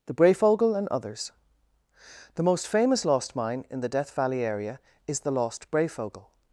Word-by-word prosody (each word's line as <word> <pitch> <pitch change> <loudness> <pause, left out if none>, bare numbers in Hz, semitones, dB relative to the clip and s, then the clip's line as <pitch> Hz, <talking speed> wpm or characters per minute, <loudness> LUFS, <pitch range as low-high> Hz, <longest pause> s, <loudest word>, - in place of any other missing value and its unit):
The - - -7
Breyfogle 215 +6 +6
and 200 0 -2
Others 110 - -5 1.0
The 165 - -3
most 180 0 +2
famous 235 +1 +3
lost 140 -4 +1
mine 120 +2 -4
in 130 -1 -8
the 125 - -3
Death 140 0 -3
Valley 130 -3 -1
area 105 +3 -5 0.3
is 145 -2 -2
the 145 - -3
Lost 120 -3 -3
Breyfogle. 155 -10 -3
140 Hz, 165 wpm, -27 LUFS, 120-180 Hz, 1.0 s, Breyfogle